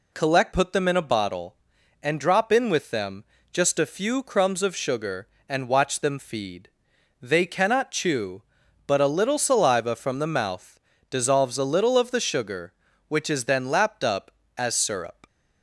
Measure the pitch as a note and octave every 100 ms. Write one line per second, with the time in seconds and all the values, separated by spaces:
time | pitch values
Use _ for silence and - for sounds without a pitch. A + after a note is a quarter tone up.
0 | _ - D#3 F3 A3 E3 F#3 G3 F#3 F3+
1 | D3 A2+ G2+ F#2 F2 _ _ _ _ _
2 | D3 D#3 C#3+ G3 A3 A3+ B3 D3+ - A2+
3 | G2+ G2 _ _ _ - F3 - D3+ -
4 | G3+ C4 B3+ G3+ F#3+ F#3 G3 F3 - A#2+
5 | G#2 F#2 - _ _ C3+ B2 C3+ D3 -
6 | D3 C#3+ - A2+ G2 F2+ G2+ _ _ _
7 | _ _ B2 D#3+ F3 - F#3+ C4 C4 -
8 | F#3 C3+ G2 F#2+ _ _ _ _ - C#3+
9 | C#3+ D#3 A3+ D4 - B3 D3+ A#2+ A2+ A#2
10 | C3+ C3 D#3 D3 G#2 F#2 - _ _ _
11 | _ C3 B2 C3+ C3 A#2+ C3+ D#3+ A3+ B3+
12 | A#3+ A#3+ - C3+ G#2 F#2+ E2+ _ _ _
13 | _ D#3 D3+ C#3+ A#2+ C3+ B2+ D#3+ G#3+ _
14 | B2+ G2 _ _ _ - B2 - - G2
15 | E2 _ - _ _ _